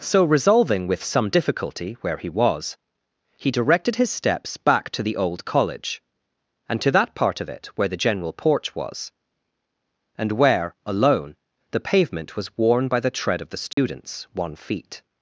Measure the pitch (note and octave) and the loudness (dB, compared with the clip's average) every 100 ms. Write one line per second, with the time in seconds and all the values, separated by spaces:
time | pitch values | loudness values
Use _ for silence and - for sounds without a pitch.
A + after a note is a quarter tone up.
0 | - G3 E3 D3+ F#3+ A3+ E3+ G2 F2+ F2+ | 2 4 6 4 6 4 4 0 0 -2
1 | - C3+ G#2 F3 - - D2+ - F2 A#2 | 0 0 2 2 0 -4 -6 -6 -8 -6
2 | F2+ D#2 F#2 E2 A#2 D#2 - - _ _ | -6 -6 -4 2 2 0 -8 -14 _ _
3 | _ _ _ _ C#3+ B2+ A#2 F3 - A#3 | _ _ _ _ -2 0 2 2 2 0
4 | B3 - A2+ E2+ - - - B2+ - - | -2 0 0 -2 -6 -2 2 2 -2 -4
5 | G#2+ - F#2 F2 - C#3+ G2 B1+ - - | -4 -2 -2 -4 -2 0 0 -4 -10 -10
6 | _ _ _ _ _ _ - A2+ C#3+ E3+ | _ _ _ _ _ _ -6 -2 2 2
7 | A#3 - A2 - D#2 B1+ - - G2 F2+ | 0 0 -2 -2 -8 -10 -12 -4 -2 0
8 | B2 G2 E2+ - D#3+ C#3+ - - C2 - | -2 0 -4 -2 0 0 -2 -8 -8 -8
9 | - _ _ _ _ _ _ _ _ _ | -14 _ _ _ _ _ _ _ _ _
10 | _ - A2 G#2+ C#3 G2+ E2+ _ - G2+ | _ -6 -4 4 4 4 -2 _ -4 2
11 | C3+ A2+ D2 D2 _ _ _ A2+ - G3 | 4 2 -2 -16 _ _ _ -6 0 2
12 | E3 E2 D#2+ - G2 - A2+ A#2+ C3 B2 | 2 -4 -8 -10 -8 0 4 4 2 0
13 | B2 - - F2+ D#2+ - - - A#2+ C#2 | 0 -2 -2 -2 -4 -10 -4 -2 -2 -4
14 | - - - - E2+ D2 - G#2 - - | -12 -16 -10 -6 -6 -8 -6 -8 -8 -20
15 | _ _ | _ _